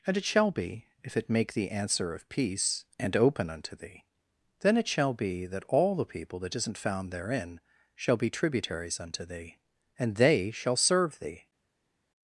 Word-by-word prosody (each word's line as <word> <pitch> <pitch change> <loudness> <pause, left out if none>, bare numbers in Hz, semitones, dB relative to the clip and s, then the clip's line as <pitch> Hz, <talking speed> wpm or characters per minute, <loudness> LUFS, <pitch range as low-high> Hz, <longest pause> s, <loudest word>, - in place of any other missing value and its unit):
And 190 0 +1
it 200 - -2
shall 215 0 +5
be, 115 -9 -7 0.2
if 130 - -12
it 115 +1 -2
make 115 -3 +1
thee 100 -5 -2
answer 100 -4 -1
of - - -13
peace, 110 -9 0
and - - -2
open - - +4
unto 80 -2 -10
thee, - - -17 0.6
then 205 +4 +5
it 230 -1 +1
shall 140 - +2
be 95 -6 -4
that 95 +1 -8
all 180 +9 +4
the - - -1
people 90 +1 -10
that 90 0 -6
isn't 115 -4 -3
found 95 -4 -4
therein, 90 -2 -5 0.4
shall - - +2
be - - 0
tributaries 85 0 -2
unto 85 0 -8
thee, 85 -1 -13 0.4
and 115 -4 -1
they 105 -4 +6
shall 125 +2 -1
serve 180 +3 +4
thee. - - -11
110 Hz, 180 wpm, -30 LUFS, 90-135 Hz, 0.6 s, they